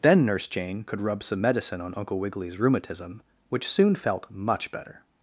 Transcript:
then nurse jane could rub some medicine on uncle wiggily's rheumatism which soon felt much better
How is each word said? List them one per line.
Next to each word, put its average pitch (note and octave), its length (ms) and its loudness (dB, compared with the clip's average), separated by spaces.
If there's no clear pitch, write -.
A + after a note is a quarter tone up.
then D#3+ 240 8
nurse G2+ 220 0
jane F#2+ 360 -6
could G#2 160 -8
rub G#2 220 -2
some G2 220 -2
medicine A2+ 400 0
on F2+ 140 -8
uncle G2+ 240 -4
wiggily's F#2 380 -6
rheumatism G2+ 640 0
which - 180 -2
soon G3+ 280 6
felt - 360 -2
much G2 400 -2
better - 300 -14